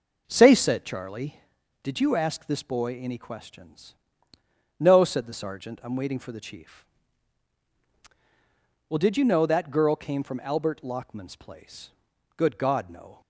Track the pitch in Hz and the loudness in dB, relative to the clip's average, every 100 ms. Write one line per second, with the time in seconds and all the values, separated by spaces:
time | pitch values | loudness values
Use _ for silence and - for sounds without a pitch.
0 | _ _ _ - 254 247 - 113 - 98 | _ _ _ 8 10 10 4 -2 -6 -12
1 | 92 107 147 - _ _ _ _ - 127 | -10 -10 -12 -12 _ _ _ _ -12 -2
2 | 190 185 156 - - 143 - 123 120 123 | 0 0 -2 -4 -6 -6 -4 -4 -4 -6
3 | 127 120 - 110 - - 87 - - _ | -8 -10 -10 -14 -14 -20 -20 -20 -20 _
4 | _ _ _ - _ _ _ _ 160 185 | _ _ _ -20 _ _ _ _ 6 8
5 | 175 139 113 110 101 95 113 113 120 131 | 6 -2 -8 -12 -12 -12 -14 -14 -8 -6
6 | 135 127 - 110 - 90 78 - _ _ | -6 -8 -10 -14 -14 -18 -20 -20 _ _
7 | _ _ _ _ _ _ _ _ _ _ | _ _ _ _ _ _ _ _ _ _
8 | - _ _ _ _ _ _ _ _ 156 | -20 _ _ _ _ _ _ _ _ 0
9 | 196 208 262 170 160 160 156 143 151 151 | 0 2 2 2 2 0 0 0 0 0
10 | - 143 135 127 139 151 156 151 127 123 | -4 -6 -4 -8 -4 -2 -2 -6 -8 -10
11 | - 107 90 - - 80 - - - _ | -10 -16 -16 -18 -20 -20 -20 -20 -20 _
12 | _ _ _ - 160 - 135 135 92 85 | _ _ _ -2 -2 0 -2 -2 -6 -18
13 | 90 - | -20 -20